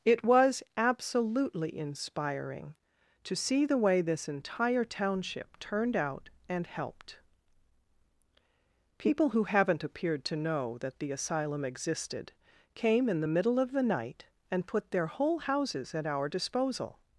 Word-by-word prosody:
It 230 0 +5
was 255 +2 +7
absolutely 235 -6 +1
inspiring 145 -1 -6 0.5
to 190 - -4
see 265 - +3
the 290 -2 +3
way 190 -6 +5
this 165 -2 -2
entire 235 - 0
township 195 -4 -4
turned 225 +3 -1
out 145 -8 -2 0.2
and 175 -1 -2
helped. - - -9 1.8
People 305 0 +3
who 225 -3 +3
haven't 195 -6 +3
appeared 155 -2 -3
to 165 - -1
know 150 -7 -2
that 130 0 -7
the 145 -2 -4
asylum 145 0 -2
existed 135 +5 -5 0.4
came 230 +2 +3
in 165 -6 0
the 155 - 0
middle 180 +11 +3
of 260 0 0
the 275 -1 +1
night 180 - -1 0.2
and 185 -2 -1
put 210 -2 -3
their 180 -4 +1
whole 295 - 0
houses 275 - -2
at 160 0 -3
our 140 -1 -1
disposal. 250 - -2
185 Hz, 140 wpm, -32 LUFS, 155-240 Hz, 1.8 s, was